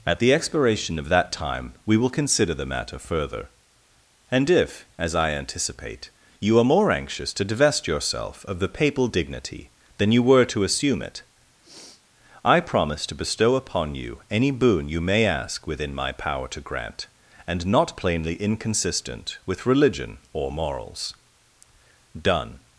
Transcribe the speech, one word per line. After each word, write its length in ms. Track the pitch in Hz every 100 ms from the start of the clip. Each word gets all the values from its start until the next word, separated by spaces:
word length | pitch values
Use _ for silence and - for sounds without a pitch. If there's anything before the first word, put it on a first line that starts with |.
"At 140 | - 85
the 140 | 120
expiration 640 | 151 - 160 127 104 - 80
of 120 | 71
that 220 | 90 -
time 420 | - 73 64 64 -
we 120 | - 110
will 120 | 123
consider 440 | 139 143 - 95
the 120 | 73
matter 320 | 67 64 - -
further; 520 | - 82 71 58 - _ _ _ _ _ _ _ _
and 180 | 127 143
if, 380 | 170 80 - - -
as 160 | 82
I 180 | 82 80
anticipate, 800 | 73 69 - - - 55 55 - _ _ _
you 180 | 101 113
are 80 |
more 260 | 120 175 202
anxious 420 | 78 69 - 69
to 120 | -
divest 420 | 101 110 147 - -
yourself 560 | 76 - 60 53 -
of 140 | - 90
the 100 | 92
Papal 380 | - 147 139 123
dignity 680 | 92 73 62 - - - _ _ -
than 160 | 104
you 100 | 120
were 220 | 123 131 120
to 180 | 107
assume 380 | 95 - 143 87
it, 220 | 50 - - _ _ _ - - - - _ _ _ -
I 160 | 117 160
promise 460 | - 107 78 73 -
to 100 | 73
bestow 400 | 80 - 113 131
upon 380 | - 92 78
you 260 | 67 58 60 _
any 220 | 104 135
boon 380 | 127 123 90 71
you 100 | 82
may 260 | 90 104 107
ask 400 | 73 57 - -
within 280 | 73 73
my 180 | 67 67
power 360 | 65 - 67 65
to 100 | -
grant, 480 | 67 67 57 - - _ _ - -
and 180 | 87 87
not 300 | 123 165 -
plainly 400 | 95 85 80 87
inconsistent 1000 | 104 110 113 107 92 - - 58 - - -
with 200 | 92 120
religion 520 | 135 143 80 58 53 _
or 180 | 78 69
morals." 640 | 73 78 67 50 - - - _ _ _ _ _ _ _ _ _ 82
"Done 400 | 95 85 58 60 _